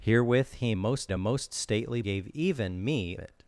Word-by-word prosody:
Herewith 120 +4 +4
he 120 -3 0
most 110 +3 -1
a 95 - 0
most 125 +9 -1
stately 115 +2 -1
gave 95 -3 -3
even 110 - -1
me 110 - -1
it. - - -14
115 Hz, 175 wpm, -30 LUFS, 95-130 Hz, -, Herewith